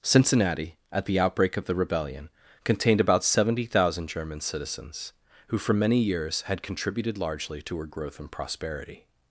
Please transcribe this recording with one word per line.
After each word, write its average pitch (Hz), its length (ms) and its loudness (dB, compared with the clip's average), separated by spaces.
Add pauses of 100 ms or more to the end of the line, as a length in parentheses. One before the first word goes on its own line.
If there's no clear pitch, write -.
Cincinnati, 90 720 4 (140)
at 95 140 -2
the 95 140 2
outbreak 92 380 2
of 98 80 -6
the 90 100 -2
Rebellion, 76 540 -2 (340)
contained 110 360 4
about 95 240 4
seventy 117 420 2
thousand 87 420 2
German 78 340 -8
citizens, - 720 -10 (340)
who 113 100 -2
for 113 160 0
many 107 260 4
years 87 420 -2
had 95 220 -4
contributed 104 540 -4
largely 78 460 -6
to 90 140 -6
her 78 80 -6
growth 76 340 -8
and 73 120 -12
prosperity. - 760 -8 (240)